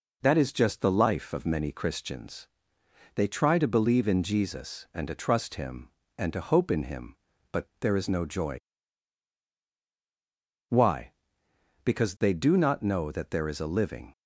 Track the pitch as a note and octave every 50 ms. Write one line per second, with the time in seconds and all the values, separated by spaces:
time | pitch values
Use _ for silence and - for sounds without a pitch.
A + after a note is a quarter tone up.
0 | _ _ _ _ - C3 D#3 E3 C#3+ C3+ - - A#2 G#2+ - _ - G2 F#2 G2+
1 | A2+ A#2 G2+ C#2 - - - C#2 - E2+ E2 D#2 D2+ D2 - - - E2 D#2+ -
2 | - - C#2 B1 A1 - - - - _ _ _ _ _ _ _ _ _ _ _
3 | - _ _ - G#2 G2+ - - D#3 D3 E3+ F3 D#3 A#2 G2+ A2+ A2 A#2 A#2+ B2
4 | G#2+ G#2 F#2+ F#2 E2+ F#2 G#2 G#2+ G2+ F2+ - C2 - - - - - _ _ E2+
5 | D2+ C#2+ D2+ - - - A#2+ A2+ - - - - D2 C2 C2 B1+ C2+ _ _ _
6 | _ _ _ - - E2 - - - - D#3+ F3 F3+ - G2 D#2 C2+ B1+ C2+ B1+
7 | A#1+ A#1+ - _ _ _ _ _ _ _ - F2+ D#2+ _ _ _ - G#2+ G2+ G2
8 | F#2 - F#2+ F2 E2+ D#2 - F#2+ E2 D2 C2+ C2 _ _ _ _ _ _ _ _
9 | _ _ _ _ _ _ _ _ _ _ _ _ _ _ _ _ _ _ _ _
10 | _ _ _ _ _ _ _ _ _ _ _ _ _ _ A#2+ A#2+ A#2+ G2+ D2+ B1+
11 | A#1+ - _ _ _ _ _ _ _ _ _ _ _ _ _ _ _ B2+ A2+ -
12 | A#2 G2 F2 _ A2+ G2+ F#2 D#2+ - C#3+ F3+ G3 E3 C#3 C#3+ - - G2+ G2 F2+
13 | D#2 D2+ - - D#2 _ - E2 D#2 D#2 D2+ - D#2+ D#2 E2 G#2 G#2+ E2 D2 A#1
14 | A#1 A#1+ _ _ _